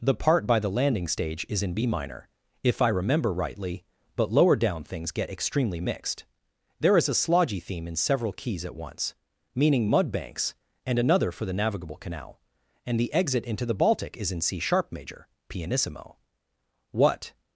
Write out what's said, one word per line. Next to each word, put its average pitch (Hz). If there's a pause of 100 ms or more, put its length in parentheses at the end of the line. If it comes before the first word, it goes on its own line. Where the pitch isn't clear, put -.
The 123
part 156
by 117
the 101
landing 113
stage 80
is 98
in 90
B 113
minor, 71 (360)
if 123
I 123
remember 110
rightly, 87 (300)
but 101
lower 147
down 92
things 82
get 104
extremely 95
mixed. - (540)
There 190
is 156
a 139
slodgy 151
theme 85
in 82
several 120
keys 90
at 80
once, - (400)
meaning 131
mud 143
banks, 73 (320)
and 123
another 123
for -
the 92
navigable 92
canal, 69 (420)
and 120
the 120
exit 143
into 117
the 117
Baltic 160
is -
in 87
C -
sharp -
major, - (220)
pianissimo." 87 (720)
"What 139 (220)